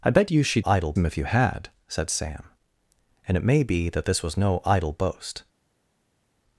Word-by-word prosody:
"I - - +3
bet 195 +1 +4
you 155 -2 +5
she'd 120 -6 +1
idle 90 -6 +1
him 90 - +3
if 80 - -3
you - - -4
had!" - - 0 0.2
said - - -5
Sam. 75 -2 -4 0.8
And 95 - +1
it 90 - -4
may 145 +6 +5
be 85 -8 -2
that - - -4
this 95 -1 +1
was 85 -2 -5
no 95 -2 0
idle 90 -6 +1
boast. 90 +3 -5
95 Hz, 190 wpm, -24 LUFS, 85-110 Hz, 0.8 s, you